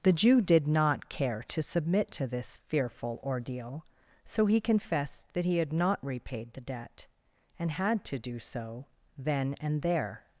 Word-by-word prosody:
The 190 -2 +7
Jew 240 +9 +7
did 165 -6 +5
not 155 -1 +3
care 120 -5 -2
to 160 - 0
submit 170 +6 +2
to 135 - -2
this 125 -1 -5
fearful 120 -5 -2
ordeal, 130 +2 -5 0.4
so 215 -2 +3
he 220 +2 +5
confessed 205 - 0
that 175 0 -1
he 175 -1 +2
had 160 -3 0
not 175 +5 +2
repaid 125 -3 -7
the 130 - -11
debt, 120 -2 -10 0.5
and 170 -1 -1
had 195 +6 0
to 135 - -2
do 120 0 -7
so 115 +2 -7 0.3
then 140 -1 -1
and 150 -1 -1
there. 170 -3 -1
150 Hz, 165 wpm, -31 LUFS, 125-175 Hz, 0.5 s, The